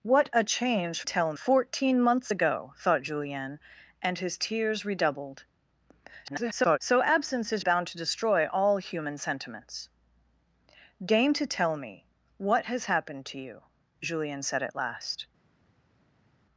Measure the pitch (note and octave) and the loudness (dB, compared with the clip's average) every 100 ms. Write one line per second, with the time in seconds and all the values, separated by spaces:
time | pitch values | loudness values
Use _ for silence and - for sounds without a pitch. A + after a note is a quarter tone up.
0 | G#3 C4+ C#4 A#3 G#3+ - B3 A3 E3+ E3 | 6 4 6 2 2 0 0 0 0 -4
1 | - F#3 D#3+ D3+ - C4 B3 - C4 B3+ | -2 0 0 0 4 4 4 0 2 4
2 | A#3+ B3 - F#3+ D#3+ A#2 A#2 - F#3 D#3 | 4 2 0 2 2 2 -6 -4 2 2
3 | D3 D3 C#3+ C#3 C3+ D3 - - - _ | 0 -4 -4 -6 -8 -10 -16 -20 -20 _
4 | F#3 F3+ F3+ - - A3 A3 G#3+ G3+ F#3 | -4 -2 -6 -4 -4 -2 -2 -2 -4 0
5 | D#3+ C#3 C#3 C3+ - _ _ _ _ _ | 0 0 -10 -14 -20 _ _ _ _ _
6 | - - - C#4 A#3 - G#3 D3+ - B3 | -20 -20 -10 -6 -4 2 4 4 4 4
7 | - D#4 C#4 B3+ A3 G#3+ F3+ F3 F3 E3+ | 4 2 2 -4 -2 0 2 2 0 -6
8 | E3 - A3+ F#3 D#3 F#3+ G3+ G3+ - E3+ | -6 -2 2 2 2 2 4 2 -2 -6
9 | D3+ C#3+ E3+ C#3 - A2 - - - _ | -4 -6 -6 -6 -8 -14 -14 -16 -16 _
10 | _ _ _ _ _ _ _ - - _ | _ _ _ _ _ _ _ -20 -20 _
11 | F3+ A3 C4+ C#4+ D4 - E3+ D3+ B2 F2 | 2 4 4 2 -2 0 0 0 -8 -16
12 | _ _ _ _ G3 A#3 - A#3+ - E3+ | _ _ _ _ 0 0 0 -6 0 -2
13 | - C#3 C3 C3+ C3 G#2 _ _ _ _ | -2 -12 -12 -12 -12 -16 _ _ _ _
14 | E3+ E3 D3 C#3 C#3 C3+ C3 - B2+ A2+ | -6 -4 -4 -6 -4 -2 -4 -4 -6 -6
15 | - - - _ _ _ _ _ _ _ | -10 -12 -12 _ _ _ _ _ _ _
16 | _ _ _ _ _ | _ _ _ _ _